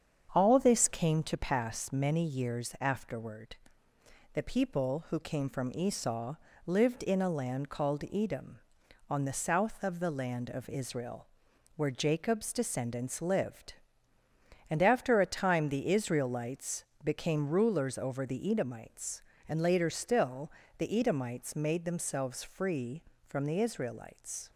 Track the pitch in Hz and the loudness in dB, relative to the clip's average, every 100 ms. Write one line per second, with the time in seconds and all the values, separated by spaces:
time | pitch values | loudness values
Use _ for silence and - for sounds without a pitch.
0 | _ _ - 165 202 269 262 233 - - | _ _ 0 4 6 8 8 6 4 2
1 | 165 156 151 156 - 131 113 - - 135 | 2 2 0 -4 0 0 0 -6 -4 0
2 | 139 160 165 131 120 120 117 - 135 135 | 2 2 0 -2 -2 -2 -6 -2 -2 -2
3 | - 117 113 107 110 - - _ _ _ | -4 -8 -8 -12 -16 -20 -20 _ _ _
4 | - - - - - 240 269 147 131 147 | -20 -20 -6 -6 -2 0 0 0 0 -2
5 | - 160 - 151 139 139 127 - 190 - | -2 -6 -2 -2 -2 -2 -4 0 -2 -2
6 | 131 113 117 156 - - - 185 247 247 | -4 -4 -6 -10 -16 -14 -2 2 2 2
7 | - 190 185 151 127 131 143 - 143 147 | -2 0 2 0 -2 -4 -6 -2 0 0
8 | - 196 214 139 - 117 _ _ _ - | -4 -2 -2 -4 -8 -20 _ _ _ -20
9 | - 143 139 - - 170 220 - 196 175 | -4 -2 -2 -2 0 2 2 -2 -6 -2
10 | 180 139 127 120 120 127 - 143 123 123 | -2 -2 -4 -4 -4 -8 -6 -6 -4 -6
11 | 120 113 - _ _ _ _ - 147 123 | -6 -10 -16 _ _ _ _ -2 -2 0
12 | 151 165 - 220 - - 233 - 120 120 | 2 2 2 -2 -2 -4 -2 -2 -2 -2
13 | 127 - 165 190 107 - - - _ _ | -4 -4 0 0 0 -6 -20 -20 _ _
14 | _ _ _ _ _ - - 156 190 247 | _ _ _ _ _ -20 -4 4 6 6
15 | - 226 180 - 190 170 151 139 - 202 | 4 4 4 2 2 4 2 0 2 2
16 | - 156 127 123 120 135 - - - _ | 2 2 2 -2 -4 -8 -8 -8 -10 _
17 | 151 151 170 151 143 175 226 175 135 117 | -4 -2 0 0 2 4 4 2 0 -2
18 | 127 127 131 131 180 220 131 117 - - | -4 -4 -4 -4 0 0 0 -6 -14 -12
19 | - - - _ - 156 170 180 165 - | -10 -10 -16 _ -6 0 2 4 2 -2
20 | - 240 139 127 147 - - - 170 208 | 2 2 2 -2 -12 -14 -20 -6 0 2
21 | 240 143 123 123 - 151 151 170 170 175 | 2 0 -2 -6 -8 -2 0 0 -2 -4
22 | - 139 131 123 - - 190 156 120 147 | -4 -2 -4 -6 -14 -4 -2 -2 -4 -8
23 | - _ _ 143 143 170 226 - 123 113 | -14 _ _ -4 0 0 0 -2 -6 -6
24 | 90 - - - - | -14 -18 -12 -12 -12